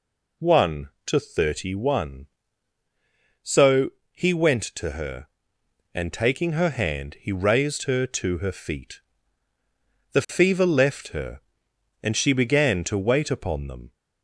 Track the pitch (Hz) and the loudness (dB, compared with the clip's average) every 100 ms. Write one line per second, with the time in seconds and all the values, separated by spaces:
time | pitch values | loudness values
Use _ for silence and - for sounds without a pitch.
0 | _ _ _ _ 165 156 90 76 69 _ | _ _ _ _ 4 4 4 -2 -12 _
1 | - 147 - - 78 73 92 95 127 127 | -2 -2 0 0 0 0 -6 -4 -2 -2
2 | 76 67 69 _ _ _ _ _ _ _ | -4 -10 -20 _ _ _ _ _ _ _
3 | _ _ _ _ - - 139 135 135 _ | _ _ _ _ 0 6 6 6 0 _
4 | _ _ 180 170 160 120 - - 82 73 | _ _ 0 2 2 2 -4 -8 -8 -6
5 | 71 65 67 _ _ _ _ _ _ 90 | -8 -8 -16 _ _ _ _ _ _ -6
6 | 85 - 117 139 170 156 175 123 87 71 | -6 0 0 0 -2 0 -2 0 -2 -2
7 | 71 - - 95 101 123 143 - - 127 | -8 -10 -6 0 2 2 0 -4 -4 -2
8 | 127 - 92 87 98 - - 73 65 - | -2 -4 -4 -2 -4 -6 -8 -10 -10 -20
9 | _ _ _ _ _ _ _ _ _ _ | _ _ _ _ _ _ _ _ _ _
10 | _ 139 - - 185 185 185 139 139 - | _ -2 -2 2 2 4 2 4 2 0
11 | - 80 64 62 _ _ _ _ _ _ | -10 -8 -8 -12 _ _ _ _ _ _
12 | 110 110 143 131 117 143 147 92 85 101 | -4 0 0 2 2 2 2 0 -2 -2
13 | 98 135 151 135 95 76 69 62 62 _ | 0 0 0 -4 -4 -4 -6 -12 -16 _
14 | _ _ | _ _